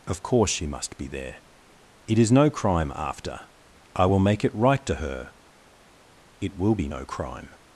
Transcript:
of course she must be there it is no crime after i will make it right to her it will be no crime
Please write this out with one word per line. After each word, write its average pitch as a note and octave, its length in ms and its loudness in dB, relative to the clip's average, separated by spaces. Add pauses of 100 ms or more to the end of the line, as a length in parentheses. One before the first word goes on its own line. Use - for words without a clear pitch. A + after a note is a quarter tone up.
of - 160 -4
course A2+ 260 4
she - 160 -4
must C#2+ 320 -8
be C#2+ 100 -10
there C2 300 -10 (680)
it A2+ 100 2
is A2+ 140 4
no C#3+ 180 6
crime E2+ 460 0
after C#2 460 -8 (540)
i F#2 120 4
will F#2+ 160 4
make G#2 240 2
it - 100 -2
right C3 300 2
to E2 100 -2
her C2 380 -8 (1040)
it F#2+ 180 -6
will G#2 200 2
be E2 140 -2
no C#2+ 200 -8
crime - 500 -10 (200)